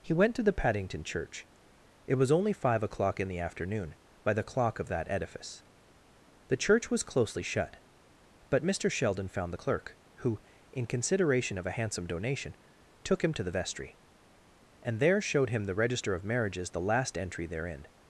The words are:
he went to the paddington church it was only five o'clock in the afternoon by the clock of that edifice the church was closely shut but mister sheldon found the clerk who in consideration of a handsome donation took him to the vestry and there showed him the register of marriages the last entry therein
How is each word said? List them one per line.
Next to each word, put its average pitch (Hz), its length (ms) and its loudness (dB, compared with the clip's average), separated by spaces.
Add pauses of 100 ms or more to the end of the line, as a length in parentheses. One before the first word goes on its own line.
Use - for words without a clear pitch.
he - 120 -2
went 208 220 4
to 240 80 -2
the 208 100 6
paddington 98 500 0
church - 440 -6 (600)
it 135 80 2
was 131 160 4
only 190 220 4
five 117 280 2
o'clock 101 380 0
in 98 80 0
the 90 120 -4
afternoon 87 560 -4 (280)
by 107 100 4
the 104 100 2
clock - 360 0
of 82 80 -4
that 87 220 -4
edifice - 540 -6 (840)
the 131 100 2
church 220 320 4
was 240 140 0
closely 107 400 0
shut - 340 -4 (720)
but 131 140 4
mister 190 260 2
sheldon 98 380 0
found 87 260 -4
the 90 60 -8
clerk - 400 -4 (180)
who 113 240 -2 (320)
in 123 140 -4
consideration 127 720 2
of 90 80 -6
a 92 120 -4
handsome 101 300 -4
donation 90 500 -4 (480)
took - 200 2
him 160 100 2
to 107 100 -4
the 90 80 -2
vestry 85 480 -6 (840)
and 113 180 -2
there 185 220 6
showed 135 280 2
him 113 140 0
the 95 100 -2
register 113 400 0
of 87 100 -4
marriages 101 480 -2
the 87 80 -4
last 110 380 0
entry 87 280 -4
therein 80 420 -8 (220)